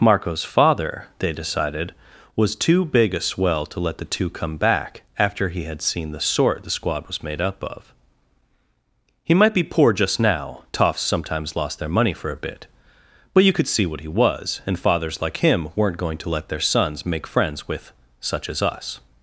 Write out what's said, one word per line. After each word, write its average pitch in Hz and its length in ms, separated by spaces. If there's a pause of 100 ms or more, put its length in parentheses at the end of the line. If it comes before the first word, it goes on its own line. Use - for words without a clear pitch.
Marco's 95 400
father, 95 640 (140)
they 87 120
decided, 78 600 (420)
was 107 200
too 180 280
big 117 300
a 85 80
swell 82 460
to - 120
let 85 200
the 85 60
two 87 260
come 78 260
back 101 460 (160)
after 101 300
he 85 160
had 78 140
seen 80 320
the 76 80
sort - 440
the 95 80
Squad 76 340
was - 160
made 76 180
up 95 240
of. - 300 (1300)
He 165 120
might 214 180
be 185 80
poor 147 320
just 98 260
now, 78 520
toffs 85 320
sometimes 80 520
lost 76 220
their 78 120
money 113 240
for - 180
a 73 60
bit, - 280 (680)
but 190 80
you 196 100
could - 160
see - 180
what 78 140
he 78 80
was, 87 580
and 98 140
fathers 82 400
like 82 180
him 98 380
weren't 101 220
going 80 180
to 85 140
let 78 180
their 78 140
sons 78 440
make 82 220
friends 80 400
with 78 240 (300)
"such - 280
as 78 140
us." - 380 (220)